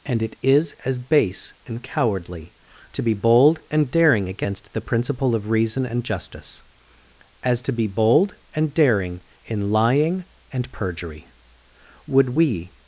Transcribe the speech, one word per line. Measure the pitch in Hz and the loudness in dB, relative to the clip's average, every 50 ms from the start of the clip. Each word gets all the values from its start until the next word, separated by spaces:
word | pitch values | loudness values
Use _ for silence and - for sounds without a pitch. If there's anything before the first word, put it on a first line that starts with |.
| _ | _
And | - 127 110 | -2 -2 -2
it | 113 110 - _ | -2 -4 -6 _
is | - 135 135 147 165 160 - - - | 0 2 2 2 2 -2 -10 -6 -6
as | 131 131 123 | -6 -4 -4
base | 123 - 156 147 117 92 - - - - - _ _ | -2 2 2 2 2 2 -2 -4 -4 -4 -4 _ _
and | - 113 120 - | -10 -10 -10 -10
cowardly, | - - 156 139 113 101 95 85 87 90 82 78 - _ _ _ _ - - - - - | -6 -2 0 0 2 0 -2 -6 -8 -10 -10 -10 -14 _ _ _ _ -20 -20 -20 -8 -6
to | - | -2
be | 120 117 110 | 0 0 0
bold | 101 95 117 117 120 135 151 165 - - _ | 2 4 4 6 6 6 6 4 2 -6 _
and | 156 156 147 127 | 0 0 0 2
daring | - 165 170 156 123 104 95 | 2 2 4 4 4 2 0
against | 90 98 - - 101 98 - - - - | -4 -4 -4 -4 -4 -4 -6 -10 -8 -8
the | 113 | -8
principle | - - 123 117 117 - 135 123 135 127 117 | -4 0 -2 0 0 -2 -2 0 0 0 0
of | 110 101 107 | 0 0 0
reason | 113 110 113 110 - 131 127 | 2 2 2 2 0 -4 -4
and | 120 120 120 117 | -2 -2 -4 -2
justice, | - 104 90 - - - 73 - - - - - - _ _ _ _ - _ _ _ _ _ - _ _ _ - | -2 -4 -4 -6 -8 -10 -10 -8 -6 -8 -8 -10 -16 _ _ _ _ -20 _ _ _ _ _ -20 _ _ _ -2
as | 123 123 120 - | -2 -2 0 -2
to | - | -4
be | 123 113 113 | -2 -2 -2
bold | 101 95 113 110 110 123 156 196 202 - _ _ _ - | -2 0 2 4 4 4 4 2 0 -6 _ _ _ -4
and | 156 156 147 - | -4 -4 -2 2
daring | 165 156 131 110 98 92 90 90 90 - _ _ _ _ | 2 2 4 2 0 -2 -4 -8 -10 -14 _ _ _ _
in | - 113 104 101 101 | -6 -4 -4 -2 0
lying | 104 107 110 117 131 143 151 160 180 185 180 _ _ _ _ _ - | 0 2 2 2 2 2 0 0 -2 -6 -8 _ _ _ _ _ -6
and | 127 123 - | -6 -6 -6
perjury. | - - 110 92 85 - 87 82 76 76 - - _ _ _ _ _ _ _ _ _ _ - - - - _ | -6 -6 -6 -4 -4 -6 -8 -10 -10 -12 -16 -20 _ _ _ _ _ _ _ _ _ _ -20 -20 -20 -20 _
Would | - 139 135 135 127 123 | 0 2 2 2 2 2
we | 156 165 147 110 85 85 92 - _ _ | 0 0 0 0 -4 -6 -10 -18 _ _